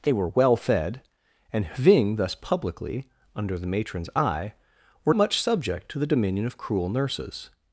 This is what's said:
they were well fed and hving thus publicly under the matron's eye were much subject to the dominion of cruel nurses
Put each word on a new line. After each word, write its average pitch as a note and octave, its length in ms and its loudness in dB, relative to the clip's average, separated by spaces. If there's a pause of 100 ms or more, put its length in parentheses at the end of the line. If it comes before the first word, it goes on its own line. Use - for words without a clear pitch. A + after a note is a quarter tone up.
they C#3 100 2
were F#2+ 160 0
well B2 300 4
fed G2 460 -2 (480)
and G#2+ 140 -2
hving A#2+ 520 4
thus F#2+ 180 -2
publicly - 720 -4 (260)
under F#2+ 240 -4
the F2 80 -6
matron's F#2 480 -4
eye G#2 380 -2 (520)
were D#3 100 4
much G#3 260 2
subject A2+ 500 -2
to C#3+ 80 -6
the C#3+ 80 0
dominion G#2+ 400 0
of B2 100 -8
cruel F2+ 320 -2
nurses - 600 -6 (220)